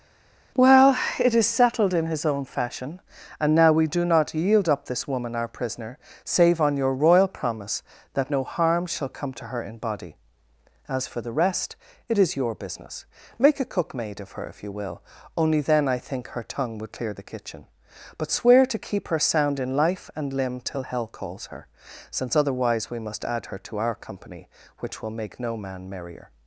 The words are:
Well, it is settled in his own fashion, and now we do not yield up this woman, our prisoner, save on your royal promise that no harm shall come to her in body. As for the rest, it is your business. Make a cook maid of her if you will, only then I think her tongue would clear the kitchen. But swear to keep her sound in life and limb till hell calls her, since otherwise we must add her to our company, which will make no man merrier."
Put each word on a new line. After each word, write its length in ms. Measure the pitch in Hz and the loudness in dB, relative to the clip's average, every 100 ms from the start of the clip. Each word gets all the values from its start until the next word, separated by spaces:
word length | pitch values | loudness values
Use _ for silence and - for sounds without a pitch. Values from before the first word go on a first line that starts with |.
| _ _ _ _ _ - | _ _ _ _ _ 4
Well, 400 | 254 262 269 247 - - | 8 8 8 4 -4 0
it 160 | 254 | 2
is 140 | 226 214 | 4 2
settled 480 | - 240 - 196 180 | 4 2 4 2 2
in 100 | 160 | 0
his 180 | 160 | 0
own 220 | 160 139 135 | 0 0 -4
fashion, 560 | - 123 - 131 175 _ - - - | -4 -4 -4 -10 -10 _ -20 -20 -2
and 160 | 151 156 | 4 6
now 160 | 165 | 8
we 160 | 156 160 | 6 2
do 180 | 175 175 | 2 4
not 300 | 165 151 156 | 4 2 0
yield 340 | 180 214 180 | 4 4 4
up 160 | 143 - | 0 0
this 220 | 123 - | -6 -4
woman, 260 | 127 120 | -4 -2
our 140 | 117 117 | -4 -6
prisoner, 500 | - 120 - 110 135 - - | -4 -6 -6 -10 -12 -20 -18
save 360 | - - 170 165 | -4 4 4 4
on 180 | 147 143 | 2 2
your 160 | 135 | 0
royal 320 | 131 156 175 190 | 2 6 6 4
promise 560 | - 123 113 104 - _ - _ | 0 -4 -4 -8 -10 _ -20 _
that 160 | - 131 | -4 -2
no 160 | 139 | -2
harm 420 | 135 - 165 170 175 | -2 0 2 2 -2
shall 220 | - 135 | -6 -6
come 240 | - 135 131 | -6 -8 -8
to 100 | 117 | -8
her 180 | 123 | -6
in 140 | 110 110 | -6 -6
body. 400 | 117 104 87 - _ _ _ _ _ _ - | -6 -6 -8 -16 _ _ _ _ _ _ -4
As 180 | 131 - | -4 -2
for 140 | 120 | -6
the 100 | 117 | -2
rest, 460 | 120 185 185 - - - _ _ | 0 0 0 -8 -12 -20 _ _
it 80 | 208 | 2
is 180 | 175 135 | 2 2
your 180 | 120 | -2
business. 520 | 107 98 - - - - _ - - | -4 -8 -10 -14 -16 -18 _ -20 2
Make 220 | 269 - | 2 2
a 40 | 262 | -2
cook 280 | - 160 | -2 -4
maid 260 | 127 110 101 | -6 -6 -8
of 120 | 95 | -10
her 140 | - - | -8 -8
if 160 | - | -8
you 120 | 104 | -8
will, 280 | 101 101 - _ - - - | -6 -6 -8 _ -20 -10 -2
only 240 | 160 156 | 0 0
then 260 | 143 151 143 | 2 2 2
I 100 | 127 | -2
think 300 | - 131 - | -4 -8 -6
her 160 | 123 | -8
tongue 340 | - - 123 110 | -6 -6 -4 -6
would 120 | 107 | -10
clear 240 | - 113 | -6 -6
the 160 | 101 - | -6 -10
kitchen. 380 | 107 - 76 - _ _ - - - | -12 -12 -16 -18 _ _ -20 -20 -8
But 140 | 160 | -6
swear 340 | - 240 254 254 | 2 6 6 6
to 120 | 214 | -2
keep 260 | - 202 - | -4 -6 -2
her 120 | 160 | -2
sound 400 | - 160 147 139 | 0 0 0 0
in 160 | 131 135 | -2 2
life 340 | 160 190 - - | 0 0 -10 -8
and 180 | 143 | -4
limb 280 | 135 131 123 | -2 -4 -4
till 200 | - 139 | -6 -8
hell 280 | 127 127 110 | -4 -4 -6
calls 400 | - 90 95 - | -8 -10 -8 -12
her, 200 | 71 - _ - - - | -14 -14 _ -20 -20 -12
since 260 | - 127 151 | -8 0 0
otherwise 540 | 143 127 123 113 - | 0 0 0 0 -2
we 100 | 120 | -8
must 260 | 107 107 - | -8 -6 -4
add 200 | 120 - | -4 -6
her 120 | 95 | -12
to 180 | - 104 | -8 -4
our 180 | 117 | -4
company, 540 | 110 - 98 - 87 - _ - _ | -4 -10 -14 -12 -16 -16 _ -20 _
which 240 | 117 - | -10 -8
will 80 | 110 | -8
make 280 | 113 107 - | -8 -8 -6
no 200 | 120 113 | -6 -6
man 320 | 98 92 92 | -8 -10 -10
merrier." 400 | 95 87 87 - _ | -10 -10 -14 -18 _